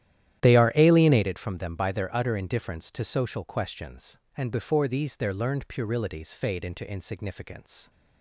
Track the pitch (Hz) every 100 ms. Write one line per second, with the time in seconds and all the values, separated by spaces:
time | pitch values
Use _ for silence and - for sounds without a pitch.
0 | _ _ _ _ 123 120 117 147 160 165
1 | 160 123 95 92 - 90 90 82 95 101
2 | 95 120 123 104 92 117 - 82 - -
3 | 113 139 123 110 87 - 92 - 71 62
4 | - - _ - 127 113 - 151 139 131
5 | 147 - 104 95 120 139 - - 107 120
6 | 104 80 80 - 120 92 90 85 - 98
7 | - 107 104 - - 92 - - - _
8 | _ _